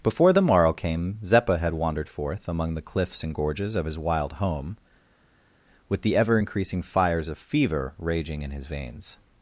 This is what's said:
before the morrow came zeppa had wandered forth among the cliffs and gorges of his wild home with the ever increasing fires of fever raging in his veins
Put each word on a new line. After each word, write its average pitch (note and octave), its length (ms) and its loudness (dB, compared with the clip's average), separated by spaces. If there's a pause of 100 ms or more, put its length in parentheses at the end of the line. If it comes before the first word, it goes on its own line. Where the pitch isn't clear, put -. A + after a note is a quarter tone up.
before E3+ 300 4
the F#3+ 80 6
morrow F2 320 6
came F2 500 -4
zeppa F#2+ 360 4
had E2 160 0
wandered D#2 340 -2
forth D2+ 400 -6
among E2 240 -2
the D#2+ 80 -6
cliffs - 420 -4
and D#2+ 120 -6
gorges D#2 400 -4
of E2+ 100 -2
his D#2 140 -6
wild D#2 340 -2
home E2 440 -4 (1120)
with G2 140 -2
the G#2+ 120 2
ever A2+ 240 4
increasing G2 440 -2
fires E2+ 480 0
of D2 80 -8
fever D#2 600 -2
raging D#2+ 440 -4
in C#2 100 -8
his C#2 160 -10
veins C#2 500 -10 (240)